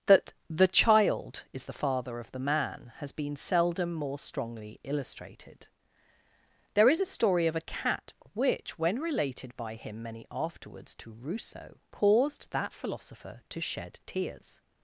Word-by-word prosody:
That 195 -2 +7 0.2
"the 170 +4 +5
child 215 +3 +5
is 130 - -1
the 135 - -11
father 130 -4 -2
of 120 - -12
the 130 - -8
man," 145 -2 -1
has 145 -1 -3
been 145 -1 -5
seldom 175 +2 +3
more 145 -3 -4
strongly 115 -5 -6
illustrated. 140 -1 -6 1.1
There 215 +4 +8
is 315 - +7
a 385 -1 +4
story 180 -6 +3
of 165 0 +1
a 165 - -1
cat, 160 - -3 0.2
which, - - -1
when 170 +8 +1
related 140 - -2
by 115 -2 -6
him 110 0 -10
many 115 0 -10
afterwards - - -7
to 115 - -13
Rousseau, 145 - -5
caused 235 +8 +3
that - - -2
philosopher - - -8
to - - -4
shed - - -4
tears. - - -2
150 Hz, 150 wpm, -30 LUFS, 125-190 Hz, 1.1 s, There